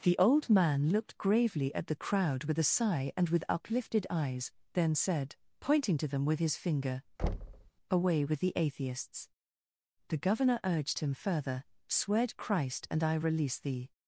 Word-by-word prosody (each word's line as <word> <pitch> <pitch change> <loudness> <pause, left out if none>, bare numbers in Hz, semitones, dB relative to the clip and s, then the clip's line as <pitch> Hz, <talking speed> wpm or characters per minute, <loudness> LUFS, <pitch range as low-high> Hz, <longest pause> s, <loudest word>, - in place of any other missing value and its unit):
The 175 0 +4
old 255 +10 +5
man 155 -8 +5
looked 215 +4 0
gravely 195 - +2
at - - -3
the 155 - -2
crowd 150 -6 -1
with 155 0 -1
a 160 - +3
sigh 165 - +2
and 175 -2 +1
with 170 0 +2
uplifted 225 +2 -1
eyes, 130 -7 -2 0.2
then 165 -3 +2
said, 150 -4 0 0.2
pointing 280 - +2
to 150 - -1
them 140 0 -1
with 155 +1 +1
his 160 -3 +1
finger, 135 -6 -2 0.9
'Away 175 -4 +3
with 150 0 -1
the 185 +3 0
Atheists!' 135 -5 -3 0.8
The - - -2
governor 230 - +2
urged 165 -6 0
him 145 -3 -1
further.' 140 -5 -3 0.2
Swear; 220 +4 +2
Christ 150 - -2
and 160 +1 -1
I 160 0 +2
release 160 -4 0
thee. 130 -2 -5
160 Hz, 160 wpm, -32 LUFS, 140-190 Hz, 0.9 s, old